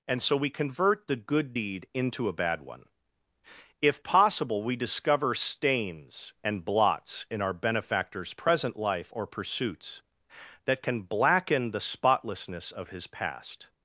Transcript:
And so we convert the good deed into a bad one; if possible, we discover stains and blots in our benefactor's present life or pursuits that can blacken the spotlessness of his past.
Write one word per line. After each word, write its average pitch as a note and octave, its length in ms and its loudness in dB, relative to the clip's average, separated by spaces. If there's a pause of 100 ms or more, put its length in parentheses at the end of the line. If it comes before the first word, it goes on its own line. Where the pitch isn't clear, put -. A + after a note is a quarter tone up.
And B2+ 140 -2
so - 140 2
we C#3 140 0
convert E3 580 0
the C#3+ 80 0
good C3 400 -2
deed G2+ 420 -6
into B2+ 340 0
a F#2 60 -2
bad E2+ 280 -2
one; B1+ 240 -16 (960)
if C#3+ 220 2
possible, D3+ 600 4
we B2 120 0
discover C3 580 0
stains G2+ 1000 -2 (100)
and G2 200 0
blots G2+ 680 2
in G#2+ 100 -2
our F#2+ 120 2
benefactor's G2 840 -2
present D#3+ 420 0
life G2 400 -2
or G#2+ 100 -4
pursuits - 760 -6 (640)
that C3 160 0
can A#2+ 220 -2
blacken B2+ 680 2
the G#2 80 -4
spotlessness G#2 920 0
of F2+ 180 -10
his F#2 180 -10
past. - 600 -8 (160)